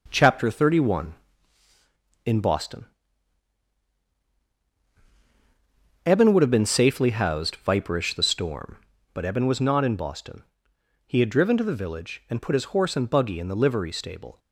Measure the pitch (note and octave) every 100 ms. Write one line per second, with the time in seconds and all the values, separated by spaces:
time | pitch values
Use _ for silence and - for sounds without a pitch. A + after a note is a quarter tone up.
0 | - - C#3 - A#2 - D3+ E3 B2+ F2
1 | D#2+ - _ _ _ _ _ _ _ _
2 | _ _ - A2 G2 D2+ - - - _
3 | _ _ _ _ _ _ _ _ _ _
4 | _ _ _ _ _ _ _ _ _ _
5 | _ _ _ _ _ _ _ _ _ _
6 | E3 F#3+ A3+ F#3+ C#3 A#2+ G#2+ - B2+ -
7 | B2 A2 F#2 D#2 E2 - - G2 - E2+
8 | - - - - F2 C#2 - - _ _
9 | _ - F2 A#2 C3 B2 C3+ C#3+ C3+ G2+
10 | D2+ - - - _ _ _ _ _ _
11 | _ B2+ A#2 A#2 F#3+ A#3+ G#3+ A#2+ F#2 E2
12 | F#2 - _ A#2 - C#3 - G3 F#3 D3
13 | A#2+ C#3+ A#2+ E2+ F2 G2 C#3 A#2 E2 -
14 | F2+ F2 C2 - _